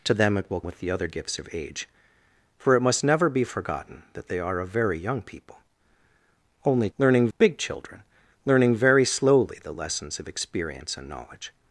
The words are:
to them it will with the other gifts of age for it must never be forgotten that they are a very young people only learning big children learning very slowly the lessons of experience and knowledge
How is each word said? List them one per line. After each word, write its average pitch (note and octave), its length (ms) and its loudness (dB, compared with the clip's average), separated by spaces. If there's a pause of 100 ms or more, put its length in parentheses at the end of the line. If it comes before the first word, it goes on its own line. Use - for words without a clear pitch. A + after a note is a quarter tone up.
to - 80 2
them G#2 240 4
it F#2+ 120 -6
will F2+ 140 -4
with F2 160 -12
the F2 120 -4
other F2+ 160 -4
gifts D#2+ 320 -8
of - 140 -14
age - 360 -10 (680)
for C3 180 4
it B2 60 4
must B2+ 220 2
never D#3 260 2
be C3 140 0
forgotten D#2 600 -8 (100)
that - 160 -14
they F#2 100 -4
are F2+ 200 -4
a F#2 60 -4
very F#2+ 340 -2
young A2 220 -4
people - 400 -20 (1040)
only A#2+ 300 2
learning B2+ 300 4 (120)
big G3+ 180 4
children - 460 -10 (420)
learning B2+ 300 6
very C3 300 6
slowly C#3 580 2
the D#2 80 -12
lessons - 480 -8
of D#2+ 100 -12
experience D#2 680 -8
and C2+ 120 -16
knowledge - 440 -16 (180)